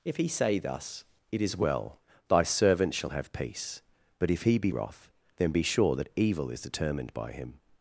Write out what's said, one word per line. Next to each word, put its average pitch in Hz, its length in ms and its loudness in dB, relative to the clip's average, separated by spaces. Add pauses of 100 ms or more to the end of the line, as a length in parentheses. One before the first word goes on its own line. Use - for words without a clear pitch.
If 160 140 -4
he 165 120 0
say 110 300 2
thus, - 460 -8 (260)
It 107 120 -2
is 92 140 -2
well; 69 440 0 (280)
thy 85 140 6
servant 92 520 4
shall - 160 -6
have 71 220 -6
peace: - 500 -8 (360)
but 85 120 0
if 87 140 0
he 117 140 4
be 101 120 0
wroth, - 420 -6 (260)
then 85 140 2
be 82 120 2
sure 85 340 2
that 69 180 -6
evil 90 340 0
is 62 120 -10
determined 69 520 -4
by 57 180 -8
him. 64 280 -12 (220)